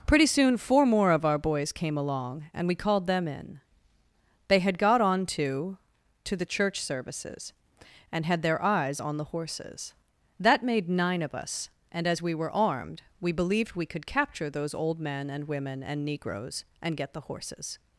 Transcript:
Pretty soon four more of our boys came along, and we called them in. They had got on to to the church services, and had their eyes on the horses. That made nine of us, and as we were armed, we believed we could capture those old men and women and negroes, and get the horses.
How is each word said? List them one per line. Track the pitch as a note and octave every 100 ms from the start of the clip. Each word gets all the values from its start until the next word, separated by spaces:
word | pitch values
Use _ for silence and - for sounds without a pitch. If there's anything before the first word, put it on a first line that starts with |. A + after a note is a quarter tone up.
Pretty | - D4+
soon | D#4 - C4 A#3+
four | - C4
more | C4+ G#3+ F#3+
of | D#3+
our | D#3+ D3+
boys | D#3 D3 D3
came | - D#3+ D3
along, | C#3+ C3+ B2 C3 D3+
and | - F3
we |
called | F3 G#3 G3+ F3+
them | F#3 E3
in. | C3+ - C#3+ _ _ _ _ _ _ _ _ -
They | G3
had | F#3+ F3+
got | G#3 A#3+
on | G3+ F#3 F#3
to | - C#3 C3+ F3+ F#3+ _ _ _ _
to | -
the | F#3
church | F3 - G3 -
services, | - C3 - - - - - _ _ _ - - _
and | E3
had | D#3+ E3+
their | D#3+ D#3+
eyes | F#3+ G3+ C#3 C#3+
on | D3 D3
the | D3
horses. | E3 D#3+ - - - - _ _ _ _ _
That | F#3+ B3+
made | B3 A3+ E3+
nine | F3+ F3 F3+
of | D#3
us, | - - - - _ _
and | E3+ E3+
as | E3+
we | E3+
were | D#3+ D#3+
armed, | G3 G#3+ C3 D#2+ D#3+ _ _
we | F3
believed | E3+ F3+ G#3+ A3+
we | F3 E3
could | E3 -
capture | C4+ C#4+ - D3
those | D3 D3
old | - D#3+ E3
men | D3+ C#3 C#3
and | C#3+ D3
women | C#3+ C#3 C3+
and | C3+ D3
negroes, | D3 D3 - G2 B2 - - _
and | E3+ D3
get | C#3
the | D#3+
horses. | - - - - D3+ - _